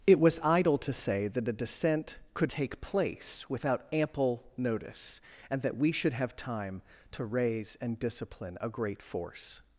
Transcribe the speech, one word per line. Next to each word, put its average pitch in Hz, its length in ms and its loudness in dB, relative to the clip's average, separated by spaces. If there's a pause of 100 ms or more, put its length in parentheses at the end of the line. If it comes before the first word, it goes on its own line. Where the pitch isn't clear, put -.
It 185 120 10
was 160 240 6
idle 165 360 6
to - 120 -4
say 104 360 0
that 117 200 -2
a 120 60 -2
descent 156 640 -2 (160)
could 156 180 0
take - 320 -4
place - 720 -4
without 131 420 -2
ample 139 520 0 (120)
notice, - 640 -4 (300)
and 135 120 0
that 127 140 0
we 147 140 4
should 160 220 0
have 123 240 -4
time 101 460 -6 (280)
to - 140 -6
raise 113 560 0
and 117 180 -2
discipline 110 600 -6
a 113 80 -2
great 107 340 -4
force. - 600 -8 (160)